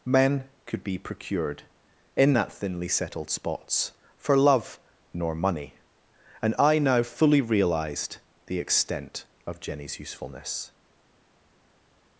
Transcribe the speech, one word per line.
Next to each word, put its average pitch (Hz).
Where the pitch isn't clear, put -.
Men 135
could 101
be 95
procured 85
in 139
that 117
thinly 90
settled 87
spots -
for -
love 139
nor 82
money, 80
and 113
I 151
now 131
fully 147
realised 87
the 92
extent -
of 87
Jenny's 73
usefulness. -